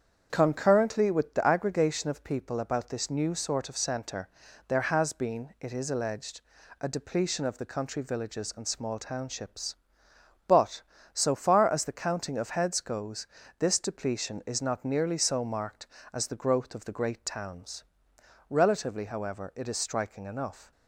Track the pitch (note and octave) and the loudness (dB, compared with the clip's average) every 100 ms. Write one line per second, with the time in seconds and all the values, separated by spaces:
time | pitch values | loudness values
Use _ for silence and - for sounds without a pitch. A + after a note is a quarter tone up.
0 | _ _ _ - D#3 D3 G3 G3+ A3 - | _ _ _ 4 4 6 6 6 6 2
1 | G#3 E3 - - C3+ F3 G#3 F3 D#3 - | 2 2 0 2 4 4 2 4 2 2
2 | D3+ C#3 - C3+ - A#2 A2+ B2 - B2+ | -4 -4 -4 -4 -2 -4 0 -2 -2 -6
3 | - C#3+ D#3 E3+ - C#3 B2+ - - A#2+ | -2 0 0 -2 -2 -2 -2 -4 -2 -4
4 | - G2 F#2 _ - - - C3 B2 D#3 | -4 -8 -8 _ -20 -20 0 0 2 2
5 | D#3 - A#2+ A2+ C3 - B2 B2 C3+ C3 | 2 -2 -4 -4 -8 -10 -8 -6 -2 -2
6 | A2+ G#2+ - - _ - - - C#3 C#3 | -2 -4 -10 -14 _ -20 -20 -8 -4 -4
7 | - F3 F3+ - C3+ - A#2+ - C3+ D3+ | -2 0 0 0 -2 -2 -6 -4 -4 -6
8 | C3 A#2 A2+ - G#2+ - A2+ - A2+ A2 | -4 -4 -4 -6 -8 -6 -6 -4 -4 -6
9 | - B2+ C3 - G#2 - - - _ _ | -6 -6 -6 -8 -10 -8 -10 -10 _ _
10 | _ - - _ - F3 G#2 - _ - | _ -20 -20 _ 6 6 6 -4 _ -20
11 | - - D#3 C#3 - F#3+ G#3+ D#3 - - | -12 -2 0 2 6 6 6 2 -4 -4
12 | F3 F3 - C3 A#2 - F3+ - - A2 | -2 -2 -2 -4 -2 0 0 -2 -4 -6
13 | G#2 A2 - - - _ E3+ - - - | -4 -10 -12 -18 -20 _ 2 2 -2 -2
14 | C#3 A#2 - G#2+ - A#2 C3 B2 C3 C#3 | -2 -2 -4 -6 -4 -2 -2 -2 0 0
15 | E3 E3 - C3 A#2+ A2 G#2+ _ - - | 0 0 0 0 -2 -4 -4 _ -20 -20
16 | - B2+ - A#2 C3 B2+ - A2+ - G#2+ | -12 -8 -6 -2 2 2 2 -12 -10 -2
17 | A#2 A#2 - A2 G2 F2 G2 - _ _ | -2 -2 -8 -8 -8 -10 -14 -14 _ _
18 | _ _ - - _ C#3+ F#3 G#3 C3 G#2+ | _ _ -20 -20 _ 4 4 4 -2 -6
19 | G#2 A2 G2+ G2 G2 - A#2+ A2 - A#2 | -6 -4 -6 -6 -10 -8 -6 -4 -2 -2
20 | G#2 - G2 A#2 B2 - - _ | -2 -6 -10 -6 -8 -8 -20 _